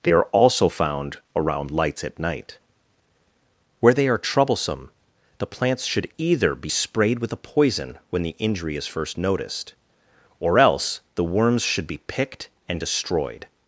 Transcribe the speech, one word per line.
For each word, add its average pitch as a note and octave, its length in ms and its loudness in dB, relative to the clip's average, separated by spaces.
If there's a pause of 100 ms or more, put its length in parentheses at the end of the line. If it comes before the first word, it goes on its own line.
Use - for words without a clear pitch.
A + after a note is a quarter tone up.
They E3+ 80 4
are E2+ 200 6
also G2+ 380 4
found C#2+ 480 -4 (180)
around D2 360 -2
lights D#2 320 -2
at - 160 -10
night. D#2+ 380 -6 (1200)
Where A#2 140 8
they C#3 140 2
are A#2+ 100 0
troublesome A2 720 0 (520)
the - 60 -4
plants B2+ 380 -2
should - 220 -2 (100)
either A#2+ 380 0
be - 120 -10
sprayed A2+ 540 0
with A#2 100 -4
a - 60 -6
poison F#2 640 0 (100)
when F2 140 -2
the E2 160 -4
injury E2+ 400 -2
is C#2+ 80 -8
first - 320 -6
noticed - 560 -4 (680)
or E2+ 180 4
else A2 440 4 (140)
the F2+ 80 0
worms A2 380 2
should - 240 -4
be D2+ 220 -8
picked - 400 -6 (220)
and E2+ 100 -2
destroyed. C#2+ 680 -4 (200)